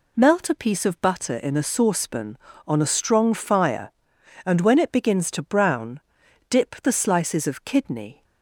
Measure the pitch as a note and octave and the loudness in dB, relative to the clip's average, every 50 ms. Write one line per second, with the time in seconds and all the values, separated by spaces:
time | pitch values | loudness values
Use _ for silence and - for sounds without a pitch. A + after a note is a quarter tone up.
0 | _ _ _ A#3 A#3+ D4 E4 F4+ - - D#4 _ - A3+ G3+ - - G3+ F3 _ | _ _ _ 4 6 6 6 4 0 -4 -6 _ -2 -2 -2 0 -2 -2 -2 _
1 | - F#3 F3+ - - - B2 A#2 - C#3+ C#3 D3 D3 - - - A#3 A3 F3+ - | 0 0 0 -2 -6 -6 -6 -4 -4 -2 -2 -2 -2 -2 0 0 0 2 0 -2
2 | - - - A#2+ A2 G#2+ G#2+ - _ - - - - - D3+ D3+ D3+ - - - | -6 -6 -6 -8 -8 -8 -12 -16 _ -20 -20 -20 -4 -2 0 0 2 0 -2 -4
3 | - - A#3 A3 A3 A3+ A3 - - - G#3+ F#3+ F3+ C#3+ A2+ G#2 G2+ - _ _ | 0 0 2 2 2 2 0 -2 -2 0 2 2 2 0 0 -4 -8 -14 _ _
4 | _ _ _ _ _ - - - - F#3 F3+ E3+ F3 G#3+ B3 D#4 E4 - - B3+ | _ _ _ _ _ -20 -20 -10 -2 0 0 2 4 4 4 4 2 2 0 0
5 | - A3+ G3+ F#3+ E3+ - - - D3+ _ - G3+ G3+ F3+ C#3 A#2+ A2+ A#2 B2 D3 | 0 2 0 0 -2 -4 -6 -8 -8 _ 0 2 2 2 0 -2 -6 -10 -12 -16
6 | _ _ _ _ _ _ _ _ _ _ - B3+ - _ - - - C#4+ - - | _ _ _ _ _ _ _ _ _ _ 0 0 0 _ -8 -4 -4 -2 -2 -2
7 | - A3 F#3 F3 D#3+ - - D#3+ - D3+ C3 - _ - - C#4 - - B2 A2+ | 0 0 0 0 0 -2 -4 -4 -4 -4 -6 -8 _ -4 -4 -4 -2 -2 -10 -10
8 | G#2 G#2 C#3 _ _ _ _ _ | -10 -16 -18 _ _ _ _ _